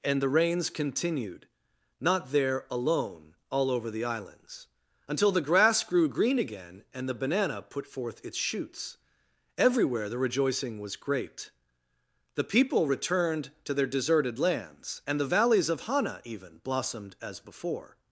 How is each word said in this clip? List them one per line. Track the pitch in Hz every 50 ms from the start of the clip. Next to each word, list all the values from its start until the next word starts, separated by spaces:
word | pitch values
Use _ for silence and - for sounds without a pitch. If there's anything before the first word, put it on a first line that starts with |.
| -
And | 147 139 139
the | 135 135
rains | 135 160 170 170 170 175 165 -
continued, | - - 147 143 131 - - 175 165 139 113 98 87 - - _ _ _ _ _ _ _ _ _ _ _
not | 123 165 185 185 147 127
there | 135 147 135 135 131 131 - _
alone | 131 123 123 147 165 151 123 104 90 78 78 76 - _ _ _
all | 139 139 135 131
over | 127 120 110 113
the | 107 110 117
islands, | 120 117 113 98 82 76 - - - - - - _ _ _ _ _ _ _ _
until | - 151 - 202 208
the | 180 180
grass | 143 139 170 185 208 226 220 - -
grew | - 175 175 165 143
green | 110 139 208 247 277 254
again | 185 117 107 95 90 87 90 98 - _
and | - 131 131
the | 131 123
banana | 107 135 135 165 208 202 156 117 101
put | 98 - - 143 139
forth | - - 139 123 117 107 - -
its | 113 -
shoots. | - - - - 214 151 - - - - - - _ _ _ _ _ _ _ _ _ _ _ _
Everywhere | - 202 247 240 262 190 139 123 113 107 104
the | 117
rejoicing | 123 131 123 - 135 135 135 127 - - 123 110 104
was | 104 101 -
great. | - - 139 143 131 101 - _ - - - _ _ _ _ _ _ _ _ _ _ _ _ _ _ _ _ _
The | - 143
people | - - 226 262 262 302 208 165
returned | 139 135 135 - - 180 185 175 165 160 156 135 - _ _ _
to | - 139
their | 139 139 123
deserted | 131 135 117 151 165 156 139 123 113 117
lands, | 156 185 165 120 92 78 71 71 - - - - _
and | 139 147 147
the | 143
valleys | 131 170 202 233 247 233 202 170 170
of | 165 - -
Hana, | - 262 285 240 139 98 90 -
even, | 120 113 95 90 85 80 82
blossomed | _ 131 131 131 120 - - 113 101 98 - _
as | - 107 95 -
before. | _ 101 - - - 175 147 95 - - - _ _ _